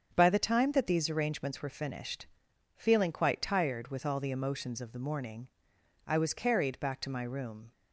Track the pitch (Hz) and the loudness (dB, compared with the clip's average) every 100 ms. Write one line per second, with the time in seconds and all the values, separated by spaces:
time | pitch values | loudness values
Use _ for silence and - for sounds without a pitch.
0 | _ - 175 202 - 233 269 285 220 170 | _ 6 6 6 2 2 4 2 2 0
1 | 156 156 151 156 143 - 143 - 143 82 | 2 0 -2 -2 -6 -4 -8 -6 -6 -6
2 | 107 - - - _ _ _ _ - 226 | -8 -10 -12 -20 _ _ _ _ 4 4
3 | 180 - 151 - - 196 156 120 117 135 | 4 2 2 2 0 0 0 -2 -6 -4
4 | 147 139 135 131 135 139 127 117 117 123 | -2 -2 -2 -2 -2 -4 -6 -6 -8 -6
5 | 135 151 120 110 127 _ _ _ _ _ | -4 -4 -4 -10 -14 _ _ _ _ _
6 | - 160 156 - 247 226 139 123 143 131 | -2 0 0 0 0 2 0 -2 -6 -4
7 | 131 131 120 135 123 107 110 _ _ | -6 -4 -4 -4 -6 -10 -16 _ _